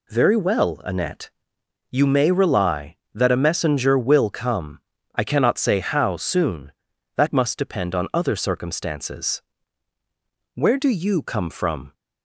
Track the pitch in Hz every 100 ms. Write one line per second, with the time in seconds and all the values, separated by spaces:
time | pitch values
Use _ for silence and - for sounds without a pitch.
0 | _ 110 156 226 175 240 92 78 - 92
1 | 82 - - _ _ _ _ _ _ 127
2 | 139 139 156 180 185 117 95 76 73 -
3 | _ 104 123 127 147 170 160 143 127 135
4 | 117 147 107 - 123 104 76 73 _ _
5 | _ - 107 147 135 - - 101 - 147
6 | 117 85 - 180 147 80 69 _ _ _
7 | _ - 151 139 120 - 127 - 90 90
8 | 87 170 170 104 - 90 85 - 85 76
9 | - 76 - - _ _ _ _ _ _
10 | _ _ _ _ _ - 160 269 277 196
11 | 190 190 - 117 87 - 90 76 69 _
12 | _ _